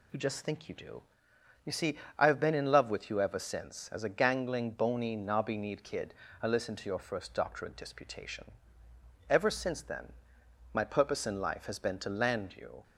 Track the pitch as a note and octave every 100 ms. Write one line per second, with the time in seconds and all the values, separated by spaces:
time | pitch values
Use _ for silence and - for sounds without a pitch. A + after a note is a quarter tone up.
0 | _ D3 C3+ - - D#3 - - - -
1 | _ _ _ _ _ _ - - D#3+ D3
2 | - - D3+ C3 D3+ D3+ C#3 C#3+ A#2 G2+
3 | - G#2 G2 F#2+ - F2+ - - - F2+
4 | G#2+ G2 B2+ C3 B2+ B2 A#2 G#2 A#2 A#2+
5 | A#2 A2 G2 G#2+ A2 A2 G#2 G2 - -
6 | - - - - A2+ A#2 - G#2+ G2+ F#2
7 | - F#2 - - F2 - - - - -
8 | - - - - - - - - - -
9 | - - - C#3 G#3+ - F#3 D#3 - C2+
10 | A#1+ - - - - - - - G#2+ -
11 | C#3 C#3+ A2+ G2 F2+ D#2+ - G2 G#2 F#2+
12 | G2+ G2+ B2 A#2 F#2+ - - B1 -